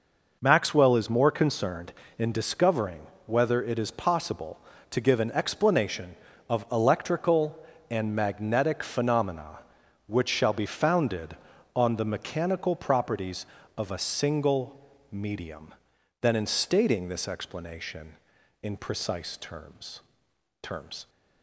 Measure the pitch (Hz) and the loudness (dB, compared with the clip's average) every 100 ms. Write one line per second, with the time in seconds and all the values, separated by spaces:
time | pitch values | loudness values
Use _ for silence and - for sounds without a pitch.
0 | _ _ _ _ 131 160 - 151 135 120 | _ _ _ _ 4 4 6 6 6 6
1 | 104 117 147 - 151 - 95 85 87 - | 2 4 4 4 0 0 -4 -6 -12 -18
2 | - - 117 110 - - 175 160 98 80 | -20 -4 -2 0 -4 4 4 4 -2 -6
3 | 76 - - 117 120 120 113 113 107 - | -18 -20 0 2 4 2 0 -2 -4 -2
4 | - 170 - 87 80 - - - _ - | 0 0 -2 -8 -8 -14 -20 -20 _ 0
5 | 120 120 113 143 - - 214 160 101 - | 2 2 2 -2 -4 2 4 4 0 -6
6 | 90 - - - - 117 107 120 117 165 | -10 -18 -20 -20 -4 -4 0 2 4 4
7 | - 170 - 165 151 - - - _ 113 | 0 -2 2 2 0 -6 -20 -20 _ -4
8 | 110 107 104 101 107 117 147 151 - - | -2 0 -2 -2 0 2 2 -2 -4 -2
9 | 120 117 98 82 76 - - _ _ _ | 2 2 0 -6 -14 -18 -20 _ _ _
10 | - 113 123 - 117 104 104 - 156 175 | 0 0 2 2 2 2 -4 0 2 2
11 | 131 90 80 - - - _ - 120 110 | 0 -4 -8 -16 -20 -20 _ 2 2 2
12 | 107 110 - 156 175 - 185 165 - 127 | -2 -4 -4 -4 -2 -2 -2 -4 0 0
13 | - 107 92 90 - - - - 101 95 | 2 -4 -6 -8 -12 -20 -16 -8 -6 -4
14 | - - 147 151 143 135 120 - - _ | -4 0 0 2 2 2 -2 -12 -20 _
15 | _ 101 104 101 82 78 78 - _ _ | _ -6 -4 -6 -8 -14 -18 -20 _ _
16 | _ _ 120 110 104 - - 185 226 104 | _ _ 2 2 0 0 2 2 4 0
17 | 90 87 - 87 - 90 85 82 - 82 | -2 -6 -6 -8 -10 -12 -12 -12 -12 -12
18 | 78 78 _ _ _ _ 107 101 - 104 | -16 -20 _ _ _ _ -8 -8 -6 -4
19 | - 87 - - - 80 76 - - - | -4 -4 -8 -12 -12 -14 -16 -18 -16 -18
20 | _ _ _ _ _ _ - 85 - - | _ _ _ _ _ _ -10 -8 -8 -16
21 | - _ _ _ | -16 _ _ _